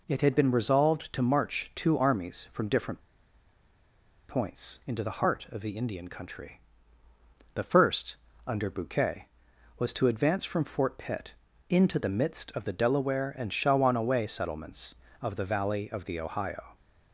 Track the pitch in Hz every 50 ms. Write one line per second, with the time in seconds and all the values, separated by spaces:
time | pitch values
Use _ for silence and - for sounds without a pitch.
0 | _ - 143 - 143 143 127 151 139 131 123 120 107 - 135 139 147 156 160 156
1 | - - - - 123 120 139 143 117 - - - - - _ - - 160 160 -
2 | 127 139 127 98 87 90 - - - - - - 113 101 131 120 - - - -
3 | _ _ _ _ _ _ _ _ _ _ _ _ _ _ _ _ _ _ _ _
4 | _ _ _ _ _ - - 131 107 - - - - - - - _ 147 120 107
5 | 101 107 - - - 180 139 - - - - 107 98 110 95 107 123 117 104 87
6 | 90 92 - - 90 - - - - - - _ _ _ _ _ _ _ - _
7 | - - _ _ _ _ - _ - - _ - 101 - - 180 165 98 - -
8 | - - - _ _ - _ - - - 113 104 104 98 - 95 85 - - 147
9 | 127 90 78 - - _ _ _ _ _ _ _ - - - - 123 120 - -
10 | 131 123 113 110 143 147 180 190 - - - 175 143 - - - 135 131 - -
11 | - - 107 - - - - - _ _ _ - _ _ 180 180 190 185 - 147
12 | - 98 98 104 139 170 - - - - - 120 101 107 90 - 117 120 135 143
13 | 131 135 135 135 135 139 139 131 123 101 - - - 143 135 135 135 127 123 117
14 | 113 120 131 123 107 - - - 92 82 78 78 80 - - - - - - -
15 | - - - - - 113 98 101 98 92 107 101 98 101 107 104 101 - - 101
16 | 87 - 87 82 80 78 - 104 98 87 - - - - - _ _ _ _ _
17 | _ _